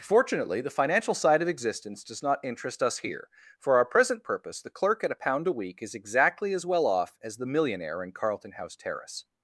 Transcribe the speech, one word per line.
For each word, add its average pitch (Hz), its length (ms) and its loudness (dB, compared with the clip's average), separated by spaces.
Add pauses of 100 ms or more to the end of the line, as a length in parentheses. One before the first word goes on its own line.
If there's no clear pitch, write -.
Fortunately 185 600 2
the 135 80 -6
financial 156 440 2
side 156 280 4
of 170 60 0
existence 113 560 -6
does - 200 -12
not 139 200 0
interest 123 380 -6
us 120 180 0
here; 90 300 -8 (300)
for 131 180 4
our 123 80 6
present 247 380 2
purpose - 380 -6
the - 80 -12
clerk 208 340 0
at 165 80 -2
a 120 40 -4
pound 147 320 -2
a 185 60 2
week 95 300 -6
is 110 120 -10
exactly 135 600 2
as 175 120 -4
well 175 200 2
off 92 360 0
as 110 160 -12
the 123 80 -6
millionaire 98 560 -2
in 90 100 -8
Carlton 104 400 -4
House 90 240 -12
terrace. - 500 -10 (180)